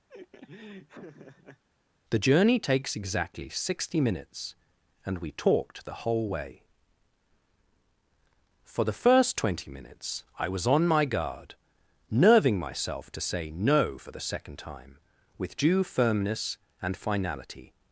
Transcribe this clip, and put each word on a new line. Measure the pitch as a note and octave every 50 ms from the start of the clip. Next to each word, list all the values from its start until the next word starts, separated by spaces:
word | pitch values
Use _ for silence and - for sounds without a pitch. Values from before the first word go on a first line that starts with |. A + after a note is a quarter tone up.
| _ _ C#5 G#4+ F4+ _ - - - - D#3 G#3+ A3 G#3+ G3+ F#3+ D3 _ - - G3 E3 D3 D3+ C#3+ C3 C3 _ _ - C3+ _ _ _ _ _ _ _ _ _ _ _
The | - G#2+
journey | - C3 C3+ E3+ G3+ A3+ B3+
takes | A3+ - - C3+ C#3 C3+ - -
exactly | A2+ G2 F#2+ G2 F2+ E2+ - - E2+ D#2+ E2+
sixty | - - - - F3+ - - - - D#3+
minutes, | C#3 A#2 F#2 D#2 C2+ _ - - - - - _ _ _ _ _ _ _ _ _ _
and | G2+ F#2+
we | F2 E2+ D#2
talked | - - - G3+ D#3+ F#2+ - _ - - -
the | - E2 - -
whole | A2+ A#2 A2+ A2+ G#2
way. | F#2 D#2 C#2+ C#2 B1+ - _ _ _ _ _ _ _ _ _ _ _ _ _ _ _ _ _ _ _ _ _ _ _ _ _ _ _ _ _ _ _ _ _ _ _ _ _ _ _ _ _
For | - - - G#2+
the | G#2+ G#2+
first | - - A#3+ B3+ C4 B3 - -
twenty | - - G#2 F2+ - - D2
minutes | C2+ C#2 B1 B1 - _ - - - - _ _ _ -
I | -
was | F2 F#2+ F2+ E2
on | A#2+ C3+ D#3 E3+
my | F3 D#3+ D3+ D3+
guard, | C3+ A2+ F2+ D#2+ C#2 C2 - - - - _ _ _ _ _ _ _ _ _ _ _
nerving | G#2+ A#2 E3+ G#3+ A#3 A3 D3 C3 G#2
myself | F#2 D#2+ C2+ B1+ - - - D2 C2+ - -
to | - D#2
say | - - - F2+ E2 D#2 D#2
"No" | E2+ G2 B2+ D3 D3+ A2+ D2+ C2+
for | C2 - C#2
the | - - -
second | - - E2 _ - C#2+ -
time, | - - D2 C2 C2 C2+ C#2 _ _ _ _ _ _ _ _ -
with | F#2 F2+ -
due | - C#3 D#3+ F#3 F#3+ F#3+
firmness | - - - B2 A#2 A2 G#2 G2 G2+ A2 - - - - _ _ _ _ _
and | - F#2 F#2+
finality. | - - A2 G#2 G2+ F#2 F2 D2+ C2+ - - - C2+ B1 - _ _ _ _